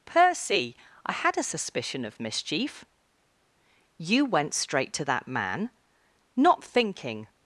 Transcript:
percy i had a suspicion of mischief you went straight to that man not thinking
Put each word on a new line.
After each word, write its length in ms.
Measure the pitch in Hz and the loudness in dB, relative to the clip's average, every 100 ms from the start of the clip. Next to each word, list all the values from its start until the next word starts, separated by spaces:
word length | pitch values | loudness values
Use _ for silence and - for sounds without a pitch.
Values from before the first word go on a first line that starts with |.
percy 680 | - 330 359 339 - 196 123 - - - | 2 6 6 4 -2 -2 -2 -10 -20 -10
i 60 | - | -8
had 260 | - 339 359 | 0 0 0
a 60 | |
suspicion 600 | 277 160 - - - 135 | -4 -4 -4 -4 -4 -6
of 140 | 113 - | -8 -8
mischief 680 | 113 - - 151 269 - - _ _ _ _ _ _ _ _ _ _ _ | -6 -6 -4 -2 -2 -8 -20 _ _ _ _ _ _ _ _ _ _ _
you 280 | 165 240 | 0 2
went 280 | 285 170 147 | 2 0 0
straight 400 | - - 139 131 | -4 -2 -2 -2
to 120 | - | -4
that 220 | 139 127 - | -2 -2 -2
man 440 | 127 95 113 220 _ _ _ _ _ _ | -4 -4 -4 -6 _ _ _ _ _ _
not 280 | - 320 - | 4 6 4
thinking 640 | - 240 220 185 131 110 110 _ | 2 0 0 -4 -8 -8 -12 _